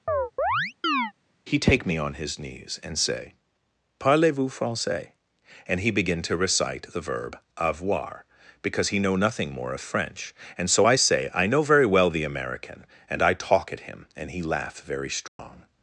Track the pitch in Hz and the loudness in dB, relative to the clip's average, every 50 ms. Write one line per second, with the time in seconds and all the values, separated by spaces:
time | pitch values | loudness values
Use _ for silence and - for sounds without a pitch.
0 | _ - 622 571 523 480 _ - 605 762 1077 1077 - 1077 - _ - 320 294 254 | _ 0 0 0 -2 -2 _ -2 -2 0 0 0 -2 -4 -6 _ -2 0 0 0
1 | 233 214 - _ _ _ _ _ _ - 147 143 - - 143 123 - 95 82 80 | 0 -2 -8 _ _ _ _ _ _ 0 0 4 6 6 4 4 4 0 -2 0
2 | 76 73 69 73 78 71 - - 76 65 64 - 73 - - - - 82 82 - | -2 -4 -4 -6 -6 -8 -6 -8 -10 -12 -12 -14 -12 -12 -12 -12 -10 -8 -4 -2
3 | - - 60 60 - - _ _ _ _ _ _ _ _ _ _ _ _ _ _ | -2 -2 -2 -4 -6 -14 _ _ _ _ _ _ _ _ _ _ _ _ _ _
4 | - 135 143 156 165 160 143 135 131 131 - - 120 117 117 110 - - 87 78 | 2 4 4 6 6 4 4 2 -2 -2 -2 -4 -4 -4 -2 -4 -4 -4 -4 -4
5 | - - _ _ _ _ _ _ _ _ - - - - 92 90 98 117 101 104 | -6 -12 _ _ _ _ _ _ _ _ -20 -20 -6 -4 -4 0 0 0 0 2
6 | 95 90 87 82 80 - 90 82 95 90 - - - 65 65 67 - - - 87 | 0 0 -2 -2 -2 -4 0 0 0 0 2 0 0 -2 -4 -10 -12 -8 -8 -8
7 | 73 71 65 60 60 62 - - _ _ _ - 82 82 78 78 90 98 98 76 | -6 -4 -6 -6 -6 -8 -12 -14 _ _ _ -2 -2 -2 -2 -2 -2 -2 -2 -2
8 | 65 - - - - _ _ _ - - _ _ - 101 - - 92 - 107 101 | -2 -6 -12 -16 -18 _ _ _ -20 -20 _ _ -6 -4 -2 -2 -2 0 0 0
9 | 98 98 95 92 101 107 - - 92 71 69 62 62 64 67 69 - - - 110 | 2 2 2 2 2 0 0 -2 -6 -6 -6 -8 -6 -6 -8 -8 -8 -4 -4 -4
10 | 82 - - - - - _ - - - - - 87 87 - - 101 113 127 131 | -4 -4 -8 -14 -14 -14 _ -18 -20 -16 -8 -6 -2 0 4 6 6 6 6 6
11 | - - 78 67 67 - - 85 92 101 127 147 156 139 151 147 135 104 95 95 | 4 4 2 2 0 -2 -2 0 0 2 2 2 4 6 6 6 6 6 6 6
12 | 92 90 80 82 76 73 71 67 64 64 64 - - - - - - _ - - | 6 6 4 0 -2 -2 -6 -6 -6 -6 -8 -10 -12 -16 -16 -18 -20 _ -20 -20
13 | _ _ 78 78 85 87 95 - - - 104 87 - - - - - - - - | _ _ 0 2 4 4 2 0 2 4 4 4 4 -2 -12 -12 -12 -14 -16 -16
14 | 80 _ _ 71 78 78 87 90 82 78 80 73 62 62 - - - 78 69 67 | -18 _ _ -12 -10 -8 -6 -6 -2 -2 -2 -2 -4 -8 -12 -14 -8 -6 -6 -6
15 | 69 65 - - - - _ - - - - - _ _ _ _ | -4 -6 -6 -8 -8 -12 _ -18 -20 -20 -20 -20 _ _ _ _